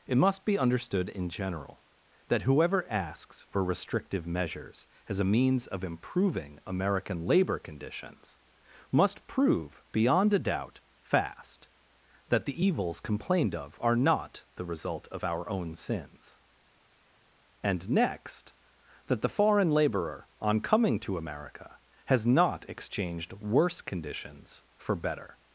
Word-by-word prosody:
It 125 - +2
must 195 +6 +4
be 205 -2 +3
understood 120 - +1
in 90 -2 -5
general 85 -5 -7 0.4
that - - +1
whoever 170 +7 +3
asks 95 -9 -5
for 100 - 0
restrictive 90 0 -2
measures 85 -1 -5 0.2
as 100 - -1
a 100 0 +3
means 130 +1 +3
of 95 -2 -7
improving 85 - -2
American 95 -2 -2
labor 185 - +4
conditions 75 -3 -12 0.5
must - - +3
prove 75 -3 +1
beyond 165 - +4
a 200 - +5
doubt, - - -4 0.2
fast, - - -2 0.6
that - - +2
the 170 +6 -1
evils 95 - +1
complained 110 - 0
of 70 -2 -10
are 120 0 +4
not 120 - +1
the 90 - -6
result 85 -2 -4
of - - -9
our 85 -1 -3
own 90 -5 -4
sins, - - -4 1.3
and 95 0 -1
next, 240 - 0 0.5
that - - 0
the - - +3
foreign 205 -5 +4
laborer 140 - +1
on 105 0 +2
coming 220 - +3
to 95 -4 -3
America 75 -3 -11 0.3
has 125 -4 +4
not 125 +2 +4
exchanged 85 -4 -4
worse 110 - +2
conditions 80 -6 -8
for - - -2
better. - - -6
100 Hz, 130 wpm, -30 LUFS, 85-140 Hz, 1.3 s, a